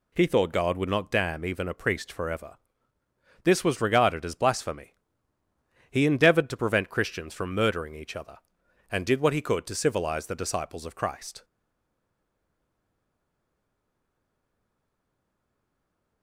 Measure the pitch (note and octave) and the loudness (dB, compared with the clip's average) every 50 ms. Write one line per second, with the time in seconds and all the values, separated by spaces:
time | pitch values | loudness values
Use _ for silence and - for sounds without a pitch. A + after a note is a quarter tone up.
0 | _ _ _ - F3+ E3+ - A2+ F#2 E2+ - F#2 F2 F2 F2+ F#2 F#2+ F#2 G2 G#2 | _ _ _ 0 0 4 4 2 2 4 0 0 2 2 0 0 0 0 0 -2
1 | F#2+ _ - G#2 F#2+ E2+ D#2+ D#2 E2 F#2 F#2 - F2+ F2+ E2+ - - A#2 F#2+ - | -2 _ 0 0 0 0 -4 -4 -6 -6 -4 -4 -6 -6 -6 -4 -2 -2 -2 -2
2 | - - - - E2+ E2 E2 D#2+ - - - _ _ _ _ _ _ _ _ _ | -6 -12 -8 -6 -4 -4 -4 -6 -8 -16 -20 _ _ _ _ _ _ _ _ _
3 | _ _ _ _ _ _ _ _ _ F3 F#3 - - F3 C3+ - A#2 G#2 A2 A#2+ | _ _ _ _ _ _ _ _ _ 2 2 4 2 -2 0 0 0 2 4 4
4 | B2 G2+ E2+ D#2+ D#2 F2 E2+ _ B2 C3 B2 - - F2+ D#2 C#2+ C#2 _ _ _ | 4 4 2 0 -8 -8 -4 _ 0 0 0 0 -6 -8 -10 -10 -14 _ _ _
5 | _ _ _ _ _ _ _ _ _ _ _ _ _ _ _ _ _ _ - C3 | _ _ _ _ _ _ _ _ _ _ _ _ _ _ _ _ _ _ 0 2
6 | C#3 D3+ D3 B2+ D3+ E3 E3 D#3+ D3 - C3 - A#2+ G#2+ G#2 G#2 F#2+ - - A#2+ | 2 2 4 8 8 8 8 6 2 0 -6 -2 -2 2 2 2 0 0 -2 -2
7 | G#2 - - - D#2+ D#2+ - - F#2+ F2+ F#2 G2+ A2+ A2 F#2 F2 D#2+ D2+ D#2 D#2 | -2 -2 -4 -10 -12 -12 -8 -8 -6 -4 0 2 2 2 0 -2 -8 -8 -12 -14
8 | D#2 - - F2 D2+ - - - _ _ _ _ _ _ _ _ _ _ G2+ F#2+ | -14 -12 -12 -12 -12 -14 -20 -20 _ _ _ _ _ _ _ _ _ _ -4 -4
9 | F#2 G#2 C3 C3+ D3 D3+ C#3+ D3+ C#3+ - A2 E2+ - - G2+ - - D3+ G2+ G2+ | 2 0 0 2 2 0 0 0 -2 -2 -2 -2 -2 -8 -8 0 0 0 0 2
10 | E2+ D#2 D#2 D#2+ - - F#2+ D#2+ F#2+ - - F2 D#2 - - E2+ D#2 E2 - - | -2 0 -2 -4 -6 -8 -8 -6 -6 -4 -4 -4 -6 -6 -10 -12 -12 -12 -8 -6
11 | - F2 C#2 - - - - - _ _ _ _ _ _ _ _ _ _ _ _ | -6 -6 -6 -8 -16 -18 -18 -18 _ _ _ _ _ _ _ _ _ _ _ _
12 | _ _ _ _ _ _ _ _ _ _ _ _ _ _ _ _ _ _ _ _ | _ _ _ _ _ _ _ _ _ _ _ _ _ _ _ _ _ _ _ _
13 | _ _ _ _ _ _ _ _ _ _ _ _ _ _ _ _ _ _ _ _ | _ _ _ _ _ _ _ _ _ _ _ _ _ _ _ _ _ _ _ _
14 | _ _ _ _ _ _ _ _ _ _ _ _ _ _ _ _ _ _ _ _ | _ _ _ _ _ _ _ _ _ _ _ _ _ _ _ _ _ _ _ _
15 | _ _ _ _ _ _ _ _ _ _ _ _ _ _ _ _ _ _ _ _ | _ _ _ _ _ _ _ _ _ _ _ _ _ _ _ _ _ _ _ _
16 | _ _ _ _ | _ _ _ _